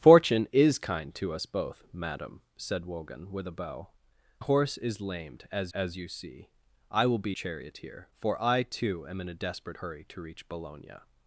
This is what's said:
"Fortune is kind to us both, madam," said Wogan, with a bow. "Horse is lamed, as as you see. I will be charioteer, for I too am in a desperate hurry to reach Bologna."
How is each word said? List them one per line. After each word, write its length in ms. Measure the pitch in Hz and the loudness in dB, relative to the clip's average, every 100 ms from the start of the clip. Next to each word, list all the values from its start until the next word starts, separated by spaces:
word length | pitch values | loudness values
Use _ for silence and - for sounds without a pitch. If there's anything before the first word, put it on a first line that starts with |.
"Fortune 460 | 156 165 - 113 110 | 12 12 10 2 4
is 280 | 131 151 - | 6 6 4
kind 340 | - 85 73 | -2 -4 -6
to 180 | - 92 | -6 -6
us 140 | 80 | -6
both, 380 | - 98 73 - - | -4 -4 -4 -8 -14
madam," 480 | 87 82 73 71 - _ - | -8 -6 -6 -10 -14 _ -16
said 300 | - 92 87 | -6 -6 -4
Wogan, 440 | 85 78 62 92 | -10 -10 -14 -10
with 140 | 95 | -8
a 60 | 90 | -8
bow. 380 | 82 85 67 82 _ _ _ _ _ | -8 -8 -10 -14 _ _ _ _ _
"Horse 400 | - 139 143 - | 0 2 2 -4
is 240 | 120 107 | -6 -4
lamed, 440 | 98 87 78 62 - | -6 -8 -10 -16 -8
as 220 | 101 92 | -6 -4
as 220 | 98 92 87 | -4 -4 -6
you 120 | 87 | -12
see. 420 | - 85 65 98 _ _ _ _ | -12 -14 -16 -20 _ _ _ _
I 200 | 107 123 | 0 2
will 100 | 117 | 2
be 140 | 101 | -2
charioteer, 760 | 95 92 80 69 - - 95 - _ | -6 -8 -8 -12 -14 -16 -16 -20 _
for 180 | 110 92 | -2 0
I 220 | 117 127 | 2 0
too 440 | 127 - 113 87 73 | -2 -2 -2 -2 -6
am 140 | 95 | -8
in 80 | 90 | -8
a 40 | |
desperate 440 | 82 92 - - 80 | -6 -8 -8 -12 -10
hurry 280 | 87 76 - | -10 -10 -14
to 140 | - | -14
reach 280 | 82 80 - | -14 -14 -12
Bologna." 480 | 85 80 73 - - - _ | -10 -10 -14 -16 -18 -20 _